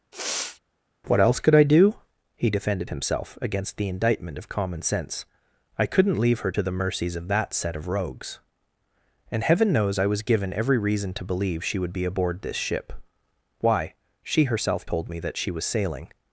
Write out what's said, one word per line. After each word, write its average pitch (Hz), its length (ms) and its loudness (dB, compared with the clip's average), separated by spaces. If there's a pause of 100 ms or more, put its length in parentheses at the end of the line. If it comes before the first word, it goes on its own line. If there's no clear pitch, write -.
(1080)
"What 104 120 4
else 110 200 4
could 151 140 6
I 151 80 10
do?" 160 360 6 (380)
he 113 140 0
defended 98 400 0
himself - 540 -4
against 98 340 -4
the 101 140 -2
indictment 92 480 0
of - 100 -10
common 90 320 -4
sense. - 460 -4 (520)
"I 107 80 2
couldn't 190 320 2
leave 120 220 2
her 95 120 -2
to 95 120 0
the 90 100 0
mercies 92 440 -2
of 85 120 -6
that 101 280 -2
set 85 200 -4
of 78 120 -6
rogues! 90 520 -6 (920)
And 110 100 -2
Heaven 190 320 2
knows 101 240 2
I 98 80 2
was 101 160 0
given 98 320 0
every 120 240 2
reason 104 380 0
to 90 100 -8
believe 92 400 -2
she - 140 -2
would 90 140 -2
be 90 120 -2
aboard 90 380 -2
this - 140 -6
ship! - 360 -4 (680)
Why, 95 340 0 (260)
she - 220 0
herself 104 420 -2
told - 240 -4
me 85 140 -8
that 85 160 -4
she - 140 -4
was 82 140 -4
sailing 82 440 -2 (240)